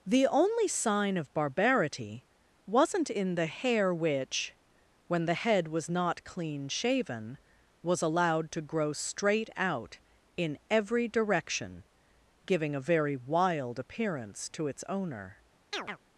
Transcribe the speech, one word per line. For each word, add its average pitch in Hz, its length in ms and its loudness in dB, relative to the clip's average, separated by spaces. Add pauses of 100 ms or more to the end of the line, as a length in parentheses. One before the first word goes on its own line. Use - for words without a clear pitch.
The 262 200 4
only 403 420 4
sign 202 480 0
of 165 180 -4
barbarity 151 920 0 (400)
wasn't 294 440 4
in 185 260 0
the 170 100 2
hair 202 480 2
which, 156 600 -2 (520)
when 170 180 0
the 170 100 2
head 196 320 2
was 156 220 -4
not 175 340 0
clean 147 460 -6
shaven, 131 680 -2 (440)
was 170 180 0
allowed 165 520 2
to 165 100 -6
grow 151 300 0
straight 208 640 0
out 143 440 -2 (360)
in 160 220 -2 (120)
every 226 380 2
direction, 170 760 -2 (640)
giving 156 280 0
a 139 60 -2
very 147 360 2
wild 139 640 0
appearance 135 720 -6
to 156 180 -4
its - 200 -8
owner. 135 540 -6 (760)